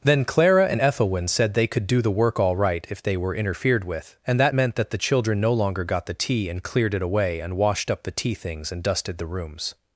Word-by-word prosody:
Then 140 -2 +5
Clara 190 +7 +6
and - - -1
Ethelwyn 105 -10 +1
said 110 +3 +2
they 115 +1 +3
could 105 - -3
do 125 +5 +2
the 110 -3 +1
work 115 +3 +1
all 95 -2 +3
right 90 -3 -1
if 100 - -9
they 100 -2 -1
were 95 +1 -3
interfered 110 +3 0
with, 85 -3 -8
and 125 0 +1
that 135 0 +4
meant 130 -3 +1
that 115 -3 -2
the 110 - -4
children 110 -3 +1
no 115 +2 +2
longer 100 -4 -1
got 90 0 -3
the - - -6
tea 105 -1 -2
and 90 +2 -7
cleared 110 -5 0
it 100 - -1
away 90 -2 -1
and 90 +2 -7
washed 105 -1 +1
up - - -3
the - - -7
tea - - -2
things 80 -1 -8
and 85 -2 -8
dusted 95 -2 -2
the 85 - -7
rooms. 85 -2 -7
100 Hz, 255 wpm, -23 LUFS, 90-120 Hz, -, Clara